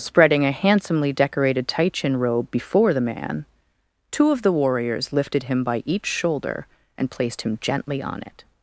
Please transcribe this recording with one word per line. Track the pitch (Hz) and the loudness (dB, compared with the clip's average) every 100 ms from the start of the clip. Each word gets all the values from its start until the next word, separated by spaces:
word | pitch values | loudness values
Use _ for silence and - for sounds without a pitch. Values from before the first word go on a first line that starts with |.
Spreading | - - 156 147 | 2 6 6 6
a | 139 | 2
handsomely | 139 196 202 - 160 143 | 2 2 2 2 0 0
decorated | 139 139 - 135 127 127 | 2 0 2 0 0 -2
taichin | - 175 - 139 131 | 0 0 0 -2 0
robe | 123 120 123 | 0 0 -2
before | 120 - 190 220 | -4 0 2 2
the | 135 120 | 2 -2
man, | 113 - 151 151 _ _ _ _ _ _ | -4 -6 -8 -10 _ _ _ _ _ _
two | - 302 | 2 2
of | 269 | 4
the | 202 | 2
warriors | 165 135 127 120 113 - | 2 2 0 -2 -4 -2
lifted | 139 143 143 | -2 0 -2
him | 123 127 | 0 -2
by | 127 120 | 0 -2
each | - 196 - | -2 -4 -4
shoulder | - 170 147 - - - _ _ - | -4 -2 -2 -4 -8 -10 _ _ -6
and | 127 | -6
placed | - 120 - | -2 -4 -4
him | 113 110 | -6 -4
gently | - 127 - 139 | -4 -4 -4 -6
on | - - | -6 -10
it. | - - _ _ | -12 -18 _ _